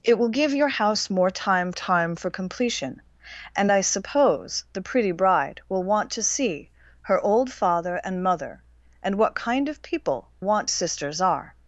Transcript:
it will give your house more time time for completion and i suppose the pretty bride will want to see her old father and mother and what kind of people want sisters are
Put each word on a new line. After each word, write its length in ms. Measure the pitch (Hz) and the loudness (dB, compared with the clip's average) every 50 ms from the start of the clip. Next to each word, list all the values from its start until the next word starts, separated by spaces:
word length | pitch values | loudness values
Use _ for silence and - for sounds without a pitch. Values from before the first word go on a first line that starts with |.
| - | 4
it 140 | 233 233 | 4 4
will 120 | 196 240 233 | 4 4 0
give 240 | 220 277 302 294 277 | 2 0 0 0 2
your 160 | 277 294 277 | 2 0 0
house 400 | 262 - 214 208 214 208 - - | 2 0 0 2 2 0 -2 -2
more 200 | 190 180 180 190 | 2 2 2 2
time 420 | 190 - - 202 190 180 180 180 | 0 -2 0 2 2 2 0 -2
time 440 | 175 - - - 185 175 170 170 170 | -6 -8 -2 0 2 2 2 0 -4
for 160 | - - 185 | -4 -6 -6
completion 720 | - - 190 180 - - 247 240 - - 143 131 - - _ _ _ _ - - - - - - _ | -6 -6 -8 -10 -4 -2 -2 -2 -2 -4 -6 -8 -10 -12 _ _ _ _ -20 -18 -18 -16 -18 -8 _
and 160 | - 202 202 | 0 2 4
i 100 | 202 196 | 4 4
suppose 840 | 185 - - 202 196 - - 285 285 220 156 107 90 - - - - _ | 2 0 -2 -4 -6 -2 2 4 6 6 4 2 -2 -8 -8 -8 -8 _
the 100 | _ 196 | _ -10
pretty 300 | 190 - - 254 220 190 | -10 -2 0 0 2 2
bride 480 | 170 165 185 190 180 156 139 139 - - - - | 0 2 4 4 4 4 2 0 -6 -14 -8 -4
will 160 | 190 185 180 | -4 -2 0
want 260 | 190 208 214 190 - | 0 0 0 0 -2
to 100 | - 226 | -6 -4
see 480 | 214 - - - 269 214 160 139 - _ _ _ - - - _ | -4 -4 -2 0 -2 -2 -2 -4 -10 _ _ _ -20 -20 -20 _
her 180 | - - 196 185 | -2 0 0 2
old 320 | - 202 208 233 262 254 | 2 2 2 2 2 0
father 480 | - - 214 180 175 170 170 180 175 175 - | -2 0 0 2 2 2 0 -2 -6 -6 -6
and 200 | 190 185 180 185 | -6 -6 -2 0
mother 380 | 185 180 160 139 120 - - _ _ _ _ _ - _ _ | 0 0 0 -4 -12 -12 -16 _ _ _ _ _ -20 _ _
and 160 | - 196 202 202 | -6 -4 0 2
what 180 | 220 - - | 0 0 0
kind 320 | - - 233 240 269 285 302 | -4 -4 -2 0 0 0 -2
of 140 | 294 - | -6 -10
people 480 | - - 339 320 _ - 135 117 - _ _ _ | -8 -6 -6 -4 _ -2 -2 -2 -6 _ _ _
want 260 | 185 196 214 208 - | -2 0 0 0 0
sisters 540 | - - - 185 160 - - 156 143 151 170 | -2 -2 -2 -2 -4 -4 -4 -6 -6 -2 0
are 340 | 185 185 160 135 - - _ _ _ | 0 2 0 0 -4 -12 _ _ _